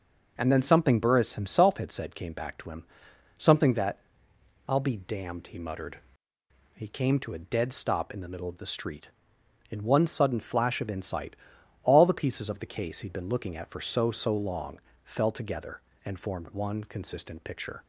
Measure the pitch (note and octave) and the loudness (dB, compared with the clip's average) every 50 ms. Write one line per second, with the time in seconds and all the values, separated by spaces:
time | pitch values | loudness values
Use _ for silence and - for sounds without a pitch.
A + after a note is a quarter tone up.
0 | _ _ _ _ _ _ _ - A#2+ B2+ C3+ C3+ B2+ - E3 E3+ D#3+ D3 B2 A2 | _ _ _ _ _ _ _ 0 2 4 4 4 6 6 4 6 6 4 2 4
1 | - A#2 B2+ B2+ A2 - - - G2+ - - - F3+ G3 - - G2 - - - | 4 4 4 4 4 2 -2 -4 -4 0 4 6 6 6 4 0 -6 -4 -2 -4
2 | E2 D#2 - - - E2+ E2 - D#2+ D2 - - - E2 D#2+ D#2+ - _ _ - | -4 -4 -8 -8 -10 -8 -8 -8 -10 -10 -12 -12 -12 -12 -12 -12 -14 _ _ -20
3 | - - _ _ _ _ _ _ - D#3+ D#3 D3+ D#3 C3 A2+ A2+ G2 G2 - _ | -20 -20 _ _ _ _ _ _ 6 6 6 6 6 2 4 2 0 -2 -4 _
4 | _ _ _ _ _ _ _ _ _ _ _ _ _ - C3+ C#3 C#3 C#3 A#2+ G2 | _ _ _ _ _ _ _ _ _ _ _ _ _ -2 -2 0 0 -2 -4 -4
5 | F2+ - G#2+ G2 F#2+ F2 F2 F2 D#2+ - - E2+ E2+ E2 D#2+ D#2 D#2 D2+ - - | -6 -8 -8 -6 -6 -8 -10 -10 -12 -12 -12 -10 -8 -8 -8 -8 -10 -12 -14 -16
6 | _ _ _ _ _ _ _ _ _ _ _ _ _ _ _ - A2+ G#2 - - | _ _ _ _ _ _ _ _ _ _ _ _ _ _ _ -14 -12 -12 -6 -2
7 | B2+ C3 C#3 C3+ - A#2+ F#2 D#2+ F2 _ - A#2 A#2+ C3 B2+ - - B2 G2+ E2+ | 0 0 0 0 -2 -6 -10 -10 -6 _ 0 0 0 2 0 0 2 2 0 -2
8 | E2+ _ - G2 F2+ E2+ F2+ F2 F2+ F2 E2 - - - - - - F#2 D2+ D2 | -2 _ -8 -10 -10 -8 -8 -6 -6 -8 -8 -8 -8 -8 -8 -6 -6 -8 -10 -10
9 | - - _ _ _ _ _ _ _ _ _ _ _ _ G#2+ G#2 G2+ A2+ C3+ D3 | -16 -20 _ _ _ _ _ _ _ _ _ _ _ _ -10 -6 0 2 4 4
10 | E3+ D#3+ - - C#3+ C3+ B2+ A2 - - - A#2+ A#2 B2 A#2+ - B2 G#2+ G2+ F#2+ | 6 4 6 4 4 2 2 -4 -4 0 0 0 2 2 -2 -2 -4 -4 -4 -2
11 | F#2 - - D2+ C#2+ - - _ - - - - _ _ _ _ _ - C3+ D3+ | -2 -2 -2 -2 -6 -8 -14 _ -20 -20 -20 -20 _ _ _ _ _ 6 8 8
12 | F3 F3 F3 - - C3+ A#2 - G#2+ G2 G2+ G2 - - - - G2 E2 - - | 8 8 4 0 0 0 0 0 -2 -4 -6 -6 -8 -10 -6 -6 -6 -2 -2 -4
13 | - F#2+ F2+ G2 F2+ F#2+ A#2+ A#2+ - F#2+ E2+ D#2+ E2 _ - F2 - - - B2 | -4 -4 -8 -8 -4 -4 -4 -4 -4 -6 -8 -8 -10 _ -10 -4 0 2 4 4
14 | A#2 A#2 A2 - - A#2 G#2+ G#2 G2+ G2 F2+ E2 D2+ C#2+ C#2+ - _ _ _ _ | 4 2 2 2 2 2 0 0 -2 -4 -4 -6 -6 -8 -12 -16 _ _ _ _
15 | _ - - - A2+ A2 - - A2+ G2 - D#2+ - - E2 - _ _ _ _ | _ -10 -2 0 0 0 0 -4 -8 -6 -8 -8 -8 -12 -14 -16 _ _ _ _
16 | _ G2+ G2 F2+ - G#2 F#2+ F2 E2+ - - G2 G#2 G2+ G#2 G#2+ G2+ _ - G#2+ | _ -10 -10 -6 -6 -6 -6 -6 -8 -10 -6 -6 -4 -4 -4 -6 -8 _ -10 -4
17 | F2 - - - - - E2 D#2+ _ - - - - - - - _ | -4 -4 -4 -4 -8 -10 -12 -12 _ -12 -10 -10 -10 -12 -12 -12 _